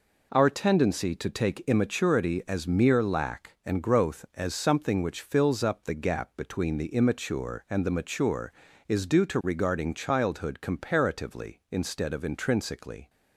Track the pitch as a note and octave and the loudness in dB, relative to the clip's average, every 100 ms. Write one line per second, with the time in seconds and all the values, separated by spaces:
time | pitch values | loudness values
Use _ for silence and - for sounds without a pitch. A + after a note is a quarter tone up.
0 | _ _ _ C3 C#3 C#3+ G3+ G3 B2 - | _ _ _ 4 4 4 2 4 4 2
1 | F#2 E2+ C#3+ - G#2 - - G#2+ G2 - | -2 -2 -4 0 0 0 2 2 2 0
2 | F3+ C#3 F2 F2 - F#2+ D#2+ F2+ B2+ B2 | 2 4 2 -2 -2 -4 0 4 6 4
3 | G#2+ E2+ C2+ A#1+ - _ - F#2 F#2 A#2+ | 2 0 -2 -8 -16 _ -4 -4 2 4
4 | E2+ - - - F#2 - D#3 D3 - G2 | 2 -2 -16 -6 -6 -2 0 0 2 0
5 | E2+ - - C#3+ C#3+ A#2 A2+ G#2 - D#2 | -2 -6 0 2 2 2 -2 -4 -6 -4
6 | F2+ E2 - - - - E2+ D#2 D#2 A#2+ | -2 -2 -6 -10 -8 -2 -2 -2 -2 2
7 | B2 A#2+ - C#2+ B1 A1+ _ G2 F2+ F2 | 2 0 -4 -4 -4 -8 _ -2 0 -2
8 | - - B2+ C2+ A#1 _ - - - G#2 | -4 -2 -2 -2 -8 _ -20 -20 -2 -2
9 | F2+ E3 G3 C3+ F#2 E2+ F#2 F2+ D#2+ D#2+ | 2 2 2 -2 -2 0 0 0 -2 -4
10 | - C3 A2 E2 D#2 C2+ - F2+ - E3 | -2 0 0 -2 -8 -6 -6 -6 -2 0
11 | A2+ - B1+ A#1 A1 - _ F#2+ F2 - | 0 -2 -10 -10 -12 -14 _ -4 -4 -4
12 | D#2+ D2 D#2+ D#2 - A2+ - C2+ B1 A1 | -4 -4 -4 -4 0 0 -2 -10 -12 -14
13 | C#2 _ _ | -16 _ _